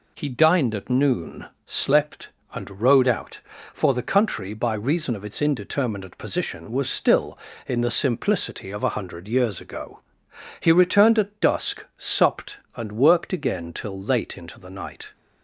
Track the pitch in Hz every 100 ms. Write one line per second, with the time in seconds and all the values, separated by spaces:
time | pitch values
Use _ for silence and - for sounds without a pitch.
0 | _ - 147 123 156 180 127 107 - 127
1 | 143 104 78 73 - _ - - - 147
2 | - - - _ _ 117 95 98 120 139
3 | 127 90 - - _ - - - 147 123
4 | - 196 220 - 98 110 120 107 117 170
5 | 143 107 104 - 151 123 101 - 123 101
6 | 95 - 107 180 - 82 87 123 - -
7 | - 160 76 - - - - 120 120 -
8 | 135 117 - 208 - - 95 104 123 -
9 | 92 85 95 123 120 95 90 76 73 -
10 | _ _ _ - - - 165 170 180 202
11 | 220 220 196 _ 147 90 - - - _
12 | - - 156 - - - _ - 110 107
13 | 143 170 - 170 127 92 85 85 107 98
14 | 101 127 - - 85 104 95 98 80 76
15 | - _ _ _